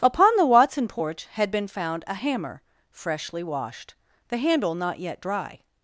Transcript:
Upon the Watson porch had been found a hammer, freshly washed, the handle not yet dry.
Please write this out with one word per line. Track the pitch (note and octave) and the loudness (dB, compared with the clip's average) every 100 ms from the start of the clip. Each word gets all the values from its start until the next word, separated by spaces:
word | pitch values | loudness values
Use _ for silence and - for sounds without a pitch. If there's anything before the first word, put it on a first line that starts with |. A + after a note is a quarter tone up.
Upon | B3+ - G4+ | 2 6 6
the | A4+ D4 | 6 6
Watson | A#3 C#4 - A#3 | 6 6 2 -4
porch | - D#3 D#3+ - | -4 -6 -6 -12
had | - G#3 | -2 -2
been | G#3 G3+ | 0 -4
found | - E3 E3 - | -6 -4 -6 -6
a | |
hammer, | F#3+ C4 B3 C#3+ - _ _ _ | -4 -2 -2 -6 -10 _ _ _
freshly | - F3 D3+ - E3+ | -10 -6 -6 -6 -8
washed, | F3 C#3+ A2+ - - _ _ _ _ | -6 -4 -6 -10 -20 _ _ _ _
the | A#3+ | -2
handle | D4 E4 F#3+ | 2 2 0
not | E3+ F3+ - | -2 -4 -4
yet | F3 B2 | -8 -8
dry. | F#3 G3+ C#3 - _ _ | -6 -6 -6 -14 _ _